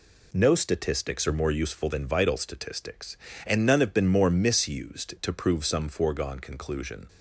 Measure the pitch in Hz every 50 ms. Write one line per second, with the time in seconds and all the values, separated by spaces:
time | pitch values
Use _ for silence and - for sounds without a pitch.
0 | _ - - - - - - 92 104 135 170 165 - - 92 - - - 73 -
1 | - - 71 - - 76 76 78 78 78 76 78 78 73 - - - 78 73 71
2 | 69 65 78 90 98 - 64 - - - - - - - - - _ - - -
3 | - - - _ - - - - - - 107 107 110 123 135 147 139 104 - 107
4 | 95 92 92 98 98 90 87 90 101 120 117 - - 80 73 64 58 - - -
5 | - - - - - - 80 - - 92 87 78 76 - - 78 78 73 - -
6 | 82 78 73 71 76 69 67 65 - - 69 65 - - 73 67 60 58 55 50
7 | 50 - - -